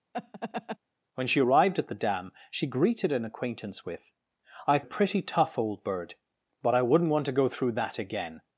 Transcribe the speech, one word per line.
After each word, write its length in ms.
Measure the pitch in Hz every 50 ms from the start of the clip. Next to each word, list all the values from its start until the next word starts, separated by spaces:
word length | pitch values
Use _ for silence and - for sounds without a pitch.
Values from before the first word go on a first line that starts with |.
| _ _ _ 240 - _ - 190 - 220 - 226 214 - 214 _ _ _ _ _ _ _ _
When 120 | - 131
she 140 | 123 - 139
arrived 400 | 131 120 131 151 180 196 190 -
at 80 | -
the 80 | - 110
dam, 360 | 101 - 107 98 92 90 92 _ - - _
she 160 | - - 165
greeted 440 | 139 117 127 127 120 - - - 160
an 140 | 143 123 113
acquaintance 580 | 110 - - 131 123 113 - - 101 92 - -
with, 280 | 90 85 - _ _ _ _ _ _ _ _ _ _ - - -
"I've 160 | - 143 143
a 80 | -
pretty 360 | - - - 208 185 - 196 -
tough 340 | - - 170 151 - -
old 240 | 123 113 107 104 -
bird, 320 | _ 104 95 90 85 80 - _ _ _ _ _ _ _ _ _
but 140 | - 120 120
I 80 | 123 127
wouldn't 260 | 117 139 170 170 160
want 160 | 151 151 139
to 140 | 139 127 131
go 80 | 135
through 240 | 123 - - 135 123
that 260 | 110 117 113 - -
again!" 440 | - 107 92 113 101 87 80 80 78 _ _ _